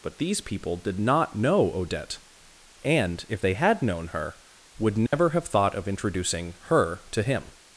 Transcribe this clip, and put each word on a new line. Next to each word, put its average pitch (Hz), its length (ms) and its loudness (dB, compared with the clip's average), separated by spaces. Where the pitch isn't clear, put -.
But - 160 -8
these 190 240 -2
people 87 360 -4
did 92 220 -4
not 135 380 2
know 123 360 4
Odette, 87 460 -6
and, 107 460 0
if 110 140 -4
they 95 140 2
had 190 260 2
known 85 280 -2
her, 78 280 -6
would 107 200 2
never 147 320 2
have 160 160 0
thought 101 300 2
of 98 120 -4
introducing 87 760 -2
her 95 480 0
to 110 100 0
him. 113 320 -2